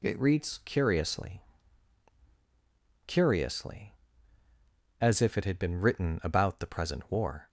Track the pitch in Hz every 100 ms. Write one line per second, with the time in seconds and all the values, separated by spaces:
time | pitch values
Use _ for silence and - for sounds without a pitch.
0 | - 107 135 151 - - - 143 135 85
1 | 76 - - 92 - _ _ _ _ _
2 | _ _ - _ _ _ _ _ _ _
3 | - 170 170 92 64 - - - 104 _
4 | _ _ _ _ _ _ _ _ _ _
5 | 120 107 113 - 101 90 90 87 107 -
6 | 87 80 87 90 98 - 87 - 82 76
7 | - 101 95 - -